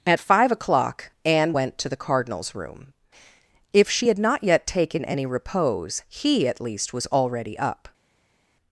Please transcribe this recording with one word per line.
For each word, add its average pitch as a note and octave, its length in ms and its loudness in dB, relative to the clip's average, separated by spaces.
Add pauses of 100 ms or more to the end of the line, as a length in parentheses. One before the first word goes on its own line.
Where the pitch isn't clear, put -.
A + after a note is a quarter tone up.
At E3+ 140 4
five A3+ 340 4
o'clock C3+ 600 0 (140)
Anne D#3+ 300 2
went C3 260 -2
to C#3 100 -8
the C3+ 80 -6
cardinal's A#2 580 -4
room. G#2+ 380 -12 (800)
If G3+ 160 6
she - 200 0
had G3+ 100 4
not A3 260 0
yet F3 240 2
taken D#3+ 380 -2
any C3+ 200 -4
repose, B2 800 -2
he B3+ 400 0
at - 140 -4
least A2 320 -8
was B2 140 -6
already A#2+ 500 -2
up. - 300 -6 (840)